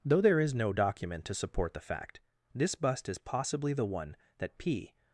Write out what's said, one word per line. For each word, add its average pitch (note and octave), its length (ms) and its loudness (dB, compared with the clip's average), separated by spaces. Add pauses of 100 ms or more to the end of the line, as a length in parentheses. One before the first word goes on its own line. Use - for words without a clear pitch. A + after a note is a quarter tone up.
Though D3 180 4
there G3 180 6
is D3+ 160 2
no A2 180 0
document F#2+ 540 0
to G2 80 -6
support F#2 400 -2
the E2 80 -8
fact, - 400 -10 (340)
this C3 180 0
bust - 360 -2
is F2+ 80 -4
possibly C#3+ 560 -2
the C3 120 2
one E2 300 -6 (220)
that - 200 -6
P. - 360 -4 (200)